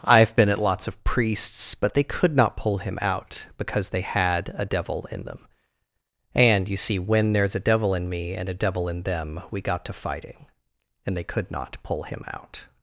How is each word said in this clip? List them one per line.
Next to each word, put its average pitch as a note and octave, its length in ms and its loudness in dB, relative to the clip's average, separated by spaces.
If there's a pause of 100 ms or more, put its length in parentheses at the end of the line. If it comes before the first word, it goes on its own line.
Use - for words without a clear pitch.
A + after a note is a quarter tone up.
I've A#2 320 6
been G#2 140 6
at G2+ 100 0
lots G2 280 0
of - 160 -10
priests, - 720 4
but - 180 0
they C#3+ 100 2
could D#3 320 0
not A#2 220 4
pull G2+ 220 0
him G2 220 -6
out - 440 -6 (120)
because - 320 -2
they F#2+ 120 -2
had F2+ 560 0
a A2 80 -2
devil F2 480 -4
in - 120 -8
them; - 160 -12 (960)
and, G#2 360 4
you G2 80 -2
see G2 220 2
when G#2+ 340 2
there's G2+ 220 2
a G2+ 40 -2
devil A2 340 2
in F2+ 160 -2
me F2 240 -6
and F#2+ 140 -6
a F#2 60 -6
devil F#2 340 -2
in F2 160 -6
them, E2 380 -4 (100)
we G2 100 -4
got F2 240 -6
to - 80 -8
fighting, - 520 -10 (600)
and F#2+ 120 -2
they F2 60 -4
could - 280 -6
not - 320 -8
pull D#2 200 -6
him - 200 -10 (100)
out." - 320 -16 (180)